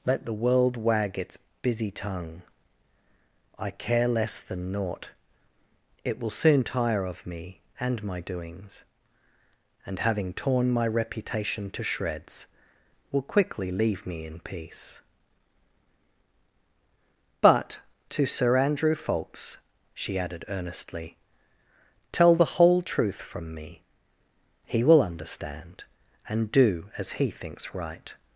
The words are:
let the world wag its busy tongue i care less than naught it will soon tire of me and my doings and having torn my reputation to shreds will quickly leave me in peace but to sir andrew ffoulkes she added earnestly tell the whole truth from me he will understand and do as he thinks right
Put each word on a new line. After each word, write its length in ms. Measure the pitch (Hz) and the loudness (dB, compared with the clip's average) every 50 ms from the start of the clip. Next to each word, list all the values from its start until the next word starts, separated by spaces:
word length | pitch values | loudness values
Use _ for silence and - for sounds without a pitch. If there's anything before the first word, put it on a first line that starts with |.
| _ | _
let 200 | 127 131 - - | 0 -2 0 -2
the 80 | 117 110 | -6 -4
world 440 | 104 113 123 127 127 127 127 123 | 0 2 2 4 4 4 2 0
wag 420 | 120 110 113 110 107 104 98 95 98 | 0 2 2 2 2 2 0 -2 -6
its 180 | 92 - - - _ _ _ _ | -6 -6 -10 -20 _ _ _ _
busy 300 | - 127 117 110 113 101 | -2 -2 -2 0 -4 -4
tongue 500 | - - 101 104 95 90 87 80 82 85 - _ _ _ _ _ _ _ _ _ _ _ _ _ _ _ _ _ _ _ _ _ _ - | -4 -6 -6 -4 -4 -4 -6 -6 -10 -12 -16 _ _ _ _ _ _ _ _ _ _ _ _ _ _ _ _ _ _ _ _ _ _ -6
i 100 | 101 101 | -6 -6
care 380 | - - - 117 120 117 120 | -6 -6 -2 0 2 2 2
less 320 | 120 120 113 110 107 - - | 2 0 0 -2 -2 -4 -8
than 320 | - - 95 90 90 92 | -6 -6 -6 -4 -4 -4
naught 380 | 98 101 98 87 90 - - - - _ _ _ _ _ _ _ _ _ _ _ _ _ _ _ _ _ _ | -2 -2 -2 -4 -4 -8 -12 -18 -18 _ _ _ _ _ _ _ _ _ _ _ _ _ _ _ _ _ _
it 160 | - - 135 | -6 -4 -2
will 120 | 120 110 | -4 -4
soon 320 | - - - 160 147 139 120 | -4 4 6 6 6 6 2
tire 420 | - - 127 120 120 110 101 95 | 0 0 0 2 2 2 0 0
of 220 | 92 87 - - | -2 -6 -8 -8
me 320 | 90 87 82 82 90 92 _ _ _ _ - | -8 -8 -8 -10 -12 -14 _ _ _ _ -6
and 240 | 123 127 127 107 104 | -4 -2 -2 -2 -4
my 160 | 101 92 87 | -4 -6 -6
doings 640 | 85 - 90 87 85 82 85 87 101 101 - - - _ _ _ _ _ _ _ _ _ _ _ _ _ _ _ _ _ _ _ _ | -6 -6 -6 -6 -6 -8 -10 -14 -16 -16 -18 -20 -20 _ _ _ _ _ _ _ _ _ _ _ _ _ _ _ _ _ _ _ _
and 140 | 98 95 - | -8 -6 -2
having 340 | - 113 107 104 95 92 90 | -2 -2 0 0 -4 -4 -6
torn 380 | - - 135 131 127 123 123 | -4 -2 0 2 2 2 2
my 160 | 123 120 117 | 2 0 0
reputation 840 | 117 110 113 113 - - 113 - - - 110 104 - - - 101 95 | 0 0 -2 -2 -2 -6 -10 -8 -6 -6 -4 -4 -4 -4 -6 -6 -8
to 120 | - - 110 | -6 -6 -6
shreds 640 | - - - 98 82 78 78 - - - - - _ _ _ _ _ _ _ _ _ _ _ _ _ | -6 -4 -4 -4 -4 -4 -6 -10 -12 -12 -12 -12 _ _ _ _ _ _ _ _ _ _ _ _ _
will 100 | - 139 | -4 -4
quickly 500 | 135 - - 208 196 202 - - 95 92 | -4 2 2 2 2 2 -2 -6 -4 -2
leave 360 | 90 98 113 113 101 - - | 0 2 2 0 0 -2 -6
me 180 | 92 87 80 80 | -6 -6 -6 -8
in 140 | 80 80 85 | -10 -12 -12
peace 600 | _ - 98 87 80 80 - - - - - - _ _ _ _ _ _ _ _ _ _ _ _ _ _ _ _ _ _ _ _ _ _ _ _ _ _ _ _ _ _ _ _ _ _ _ _ _ _ _ _ _ _ _ _ _ _ _ _ | _ -10 -10 -10 -10 -12 -14 -14 -14 -14 -16 -18 _ _ _ _ _ _ _ _ _ _ _ _ _ _ _ _ _ _ _ _ _ _ _ _ _ _ _ _ _ _ _ _ _ _ _ _ _ _ _ _ _ _ _ _ _ _ _ _
but 420 | - 190 139 - - - - - - - _ _ _ _ | 8 8 8 8 2 -4 -14 -18 -18 -20 _ _ _ _
to 160 | - - 143 | -2 0 0
sir 320 | 123 - - 131 120 123 | 0 0 0 2 4 4
andrew 380 | 127 135 147 151 - 156 156 156 | 4 4 2 2 2 2 0 0
ffoulkes 640 | - - - 95 80 78 - - - - - - - _ _ _ _ _ _ _ | 0 -2 -2 -2 -2 -2 -6 -10 -10 -10 -10 -12 -14 _ _ _ _ _ _ _
she 240 | - - - 98 | -8 -6 -4 -2
added 260 | 95 90 85 87 80 - | -2 -4 -4 -6 -10 -8
earnestly 680 | - 98 95 87 85 87 - - - - 85 82 82 - _ _ _ _ _ _ _ _ _ _ _ _ _ _ _ _ _ _ _ | -6 -6 -4 -4 -6 -6 -8 -10 -8 -8 -8 -8 -10 -14 _ _ _ _ _ _ _ _ _ _ _ _ _ _ _ _ _ _ _
tell 240 | - - 175 175 170 | 2 6 8 8 8
the 240 | 165 170 - - - | 8 4 2 6 6
whole 240 | 170 175 180 180 | 8 8 8 4
truth 400 | 175 - - - 120 101 90 - | 0 0 0 0 0 0 -2 -6
from 320 | - - - 90 82 80 80 | -14 -10 -10 -10 -8 -8 -8
me 260 | 78 78 80 87 - _ _ _ _ _ _ _ _ _ _ _ _ _ _ _ _ _ | -10 -10 -12 -14 -18 _ _ _ _ _ _ _ _ _ _ _ _ _ _ _ _ _
he 160 | - - 113 | -2 0 2
will 180 | 120 143 165 151 | 6 8 6 6
understand 840 | 110 90 85 78 76 - - - 80 76 73 76 78 85 90 - - _ _ _ _ _ _ _ _ - | 6 2 -4 -8 -8 -8 -8 -8 -8 -8 -8 -10 -12 -16 -18 -18 -20 _ _ _ _ _ _ _ _ -2
and 220 | 107 113 113 110 | 0 0 0 4
do 400 | - 139 127 110 90 82 92 101 - - | 6 6 6 6 6 0 -6 -10 -8 -6
as 140 | 95 - | -6 -6
he 180 | - - 143 110 | -2 -2 -2 -2
thinks 420 | - - - 80 - - - - | -2 -8 -12 -12 -10 -12 -14 -10
right 400 | - 92 85 80 82 95 _ - - _ _ _ _ | -8 -6 -6 -6 -8 -10 _ -18 -18 _ _ _ _